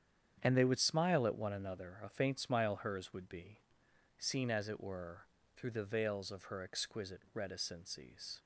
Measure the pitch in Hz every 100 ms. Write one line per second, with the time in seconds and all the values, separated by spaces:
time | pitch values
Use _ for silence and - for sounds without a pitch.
0 | _ _ _ - 127 127 127 127 - 160
1 | 175 165 113 - 107 101 98 92 90 98
2 | 104 - 135 131 - 120 110 98 110 98
3 | 87 95 92 87 85 110 _ _ _ _
4 | _ _ - 139 123 110 104 104 98 92
5 | 85 85 - _ _ - 127 110 98 110
6 | 110 101 92 98 - 98 92 - - 110
7 | 95 90 - 113 98 90 - 85 90 -
8 | 64 - - -